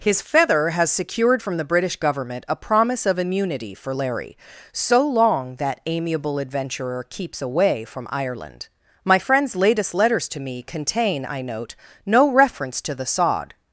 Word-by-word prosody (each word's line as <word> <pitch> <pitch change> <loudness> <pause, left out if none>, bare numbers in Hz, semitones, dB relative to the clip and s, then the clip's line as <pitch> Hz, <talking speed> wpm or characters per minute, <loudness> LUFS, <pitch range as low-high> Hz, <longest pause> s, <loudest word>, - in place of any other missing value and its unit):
His 205 -2 +2
feather 300 - +4
has 170 -1 +2
secured 235 +7 +1
from 190 -4 -5
the 160 - -3
British 175 +3 +1
government 135 -5 -3
a 155 - -1
promise 225 +5 +1
of 190 -2 +1
immunity 180 - -3
for 135 +6 -8
Larry, 135 -2 -5 0.3
so 250 +4 +3
long 225 - +2
that 135 -1 -4
amiable 160 -3 -3
adventurer 130 -2 -5
keeps 165 +8 -10
away 135 - +1
from 120 +2 -11
Ireland. 125 - -7 0.4
My 190 0 +7
friend's 265 +1 +2
latest 205 0 +2
letters 215 0 +2
to 155 - -7
me 130 -3 -8
contain, 160 - -2
I 135 -3 -6
note, 115 -2 -8 0.3
no 240 +8 +6
reference 250 - +3
to 145 - -5
The 130 0 -7
Sod. - - 0
160 Hz, 160 wpm, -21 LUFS, 130-210 Hz, 0.4 s, My